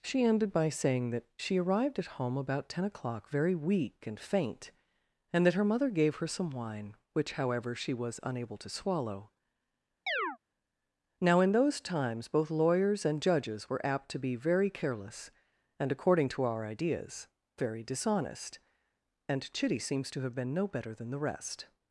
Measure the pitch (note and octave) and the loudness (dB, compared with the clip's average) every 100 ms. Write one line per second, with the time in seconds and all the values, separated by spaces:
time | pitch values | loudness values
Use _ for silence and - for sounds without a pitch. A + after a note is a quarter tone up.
0 | - C4 A#3 A3 G#3+ E3 D#3 - D3 B2+ | 0 2 4 4 4 2 2 2 2 2
1 | A#2+ A#2 - - - F#3 F3 G3 C#4 B3+ | 0 -2 -6 -10 0 2 4 2 2 -2
2 | F3+ - B2 C3 C3+ C#3 - - G3+ - | -6 -4 -2 -2 -2 -4 -4 -4 -4 -4
3 | B2 A2+ - C#3+ E3 F3+ D3+ G3+ B2 _ | -6 -6 -2 0 2 2 2 2 0 _
4 | A2 G#2+ - G3+ B2 - - _ _ _ | -10 -10 0 0 0 -4 -16 _ _ _
5 | _ _ _ F3 F3 F3 G#3 A#3 C#4 F3 | _ _ _ 4 6 6 2 2 0 4
6 | D3+ - E3 - F3 C3 A2+ G#2+ G#2 - | 2 2 -6 -4 -4 -4 -6 -8 -10 -14
7 | _ D#3 D3 - C3 A#2+ A#2+ A#2+ - B2 | _ -2 -2 -2 0 0 -2 -6 -4 -2
8 | A#2+ - C3 B2+ A#2+ G#2 - - G3+ F3 | -4 -4 -6 -6 -6 -10 -10 -6 -2 0
9 | A#2 G2 G#2+ _ _ _ _ _ _ _ | -2 -6 -10 _ _ _ _ _ _ _
10 | F#5 C#5+ F#4 - _ _ _ _ _ _ | -4 -2 -2 -6 _ _ _ _ _ _
11 | _ _ F3+ F3 F#3 G#3+ C#4+ - - E3+ | _ _ 4 6 6 4 2 0 -4 -2
12 | B2+ A2+ - D3+ D#3 D#3 D#3+ F3 G3 G#3 | 0 -2 0 0 2 2 4 4 2 0
13 | D#3 D3+ F#3+ D#3+ A#2+ G#2+ - C3 C#3 C#3 | 0 2 2 2 0 -8 -6 -4 -2 -2
14 | - C#3 C3 B2 D3+ F3+ G3 - D3+ A2+ | -4 -6 -4 -2 2 2 2 0 -2 -2
15 | G2+ - - _ _ _ _ _ C3+ C3+ | -8 -14 -18 _ _ _ _ _ -2 2
16 | F3+ F3 C3+ - B2+ A2+ G#2+ A2 E3 B2 | 6 6 4 2 0 0 -4 -4 -2 -2
17 | - - - _ _ - B2 A2+ G#2+ C3 | -4 -14 -16 _ _ -4 -4 -4 -6 -2
18 | A3 G#3 F2 - - - _ _ _ _ | 0 0 0 -8 -14 -16 _ _ _ _
19 | _ _ - C3+ - - C#4 C3 - C3+ | _ _ -4 -2 -2 -4 0 0 0 -2
20 | C3 C#3+ C3 A#2+ B2 D#3 G3 B2+ A2+ A2 | -2 -4 -4 -4 -2 -2 -2 -4 -6 -8
21 | A#2 C#3 D3 - - - - _ _ | -8 -2 -2 -4 -10 -12 -16 _ _